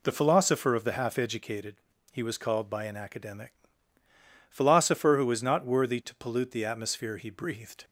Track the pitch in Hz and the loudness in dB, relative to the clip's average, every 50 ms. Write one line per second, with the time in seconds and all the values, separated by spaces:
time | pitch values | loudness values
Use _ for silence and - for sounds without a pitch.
0 | _ 139 - - 147 151 165 190 175 - 156 - - 135 120 113 107 117 98 131 | _ -4 0 2 4 6 6 6 6 4 0 2 2 0 0 2 0 -2 -2 -2
1 | 127 113 - - 123 113 110 110 - - 110 104 98 104 104 _ _ _ _ _ | -2 -2 0 -2 -2 -2 -4 -8 -8 -8 -8 -8 -8 -12 -16 _ _ _ _ _
2 | _ _ _ 131 117 113 110 - - 120 110 110 110 101 107 107 107 107 104 104 | _ _ _ -6 -4 -4 -6 -4 -2 0 0 0 -2 -4 -6 -6 -6 -8 -8 -10
3 | 104 98 - 117 - 107 101 104 113 127 _ _ _ _ _ _ _ _ _ _ | -12 -12 -12 -14 -12 -12 -14 -14 -16 -18 _ _ _ _ _ _ _ _ _ _
4 | _ _ _ _ _ - - - _ _ - - 135 139 160 170 - - 175 - | _ _ _ _ _ -20 -20 -20 _ _ -4 2 6 8 8 8 6 4 -2 2
5 | - 151 147 139 135 120 120 110 120 127 143 175 143 123 123 131 131 120 123 120 | 4 4 4 4 2 0 0 -2 0 0 -2 -2 0 0 2 2 2 0 -2 -6
6 | - - - _ - 123 113 123 127 127 - 113 107 110 117 113 113 110 - - | -6 -10 -18 _ -10 -4 -4 -4 -4 -2 -4 -4 -4 -4 -4 -6 -6 -6 -6 -6
7 | 120 110 107 101 - 110 101 - - 120 107 107 113 - - - - _ | -6 -8 -8 -8 -10 -12 -12 -8 -8 -8 -8 -10 -14 -18 -20 -20 -20 _